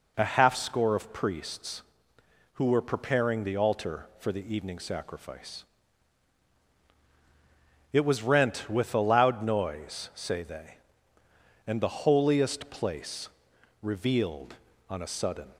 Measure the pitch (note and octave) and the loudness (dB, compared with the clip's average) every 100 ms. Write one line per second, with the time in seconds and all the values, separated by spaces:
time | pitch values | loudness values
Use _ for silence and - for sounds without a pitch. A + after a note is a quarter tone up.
0 | _ - G#2+ - C3 - - B2 A2+ G#2 | _ -2 2 6 6 6 -4 0 2 2
1 | - - A2 E2 - - - - _ _ | -2 -2 -2 -2 -10 -12 -12 -14 _ _
2 | _ _ _ _ _ - C3 A#2+ - A#2+ | _ _ _ _ _ -2 2 2 2 -6
3 | - B2+ A#2+ A2+ G2 G2 G#2+ G#2 F2+ D#2 | 0 2 2 0 -2 2 2 2 -4 -8
4 | - _ A2 G2 G2 G#2+ F#2+ F2 - F2 | -12 _ -4 -4 -4 -6 -4 -10 -6 -8
5 | - - - C2 - - - _ _ _ | -8 -14 -14 -16 -16 -18 -20 _ _ _
6 | _ _ _ _ _ _ _ _ _ _ | _ _ _ _ _ _ _ _ _ _
7 | _ _ _ _ _ _ _ _ _ C#3 | _ _ _ _ _ _ _ _ _ 2
8 | D3 B2+ A2 C#3+ B2+ - - A2 A#2 A2+ | 4 0 4 4 4 -2 -4 -2 0 0
9 | G#2 A#2 B2+ A2+ A2 G#2+ F2 D2+ D2+ - | 4 6 6 4 -2 0 -2 -6 -12 -12
10 | - - - F2 E2+ D#2 D#2+ - _ _ | -14 -12 -6 -6 -6 -14 -14 -20 _ _
11 | _ _ _ _ _ _ - A2+ G#2+ - | _ _ _ _ _ _ -6 -2 -2 0
12 | - C#3+ C#3+ D3 C3 - - - G#2 D2+ | 4 4 4 2 0 -4 -12 -6 -4 -4
13 | - - - _ _ _ _ _ G#2+ G2 | -10 -12 -14 _ _ _ _ _ -6 -2
14 | B2+ B2+ F#2+ D2 C2 - _ _ _ F#2+ | 0 2 0 -4 -14 -20 _ _ _ -10
15 | E2+ - G2 E2+ C#2 | -8 -4 -4 -4 -12